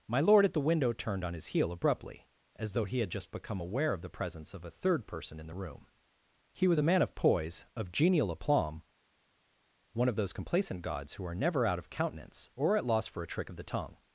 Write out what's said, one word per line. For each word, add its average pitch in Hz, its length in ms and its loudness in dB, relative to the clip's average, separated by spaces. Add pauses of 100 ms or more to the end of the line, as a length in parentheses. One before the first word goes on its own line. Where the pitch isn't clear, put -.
My 120 120 0
lord 202 260 8
at 180 80 0
the 151 80 2
window 143 320 2
turned 98 300 -2
on 87 100 -2
his 82 140 -4
heel 117 240 0
abruptly, - 560 -2 (280)
as 107 180 -4
though 110 120 2
he 107 140 -2
had 107 100 0
just 95 220 -6
become 101 300 -6
aware 113 320 -2
of 85 100 -4
the 90 80 -8
presence 82 440 -6
of 87 100 -10
a 85 60 -8
third 165 360 0
person 80 320 -8
in 80 80 -10
the 80 80 -10
room. 90 340 -8 (640)
He - 140 2
was 165 140 6
a 151 60 4
man 170 180 4
of - 140 0
poise, 85 500 2 (100)
of 98 160 -4
genial 151 400 4
aplomb, 82 520 0 (1080)
one 120 160 0
of 107 80 0
those 101 160 0
complacent 104 500 -2
gods 76 320 -4
who 92 120 -6
are 85 80 -4
never 131 320 0
out 92 120 2
of 85 120 -12
countenance - 680 -6
or 170 200 2
at 175 100 0
loss 110 200 2
for - 160 -6
a 85 60 -6
trick - 220 -6
of 87 60 -10
the 87 80 -10
tongue. - 320 -6 (180)